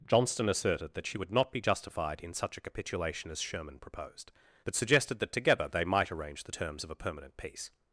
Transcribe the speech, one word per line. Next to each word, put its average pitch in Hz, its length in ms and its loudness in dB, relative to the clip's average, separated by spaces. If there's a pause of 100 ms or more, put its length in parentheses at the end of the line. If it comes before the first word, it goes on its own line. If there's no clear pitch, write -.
Johnston 117 420 6
asserted 90 440 2
that 85 120 -6
she - 120 -4
would 95 140 -4
not 127 200 4
be 123 100 -4
justified 82 600 0
in 85 120 -8
such - 240 -2
a - 40 -12
capitulation - 720 -4
as 78 80 -6
Sherman 76 400 -6
proposed, - 520 -12 (340)
but 104 100 -2
suggested 127 440 4
that - 120 -4
together 120 360 2
they 85 180 0
might 95 260 2
arrange 76 320 -8
the - 80 -12
terms 76 340 -6
of 78 80 -10
a 78 40 -6
permanent 71 420 -10
peace. - 340 -12 (220)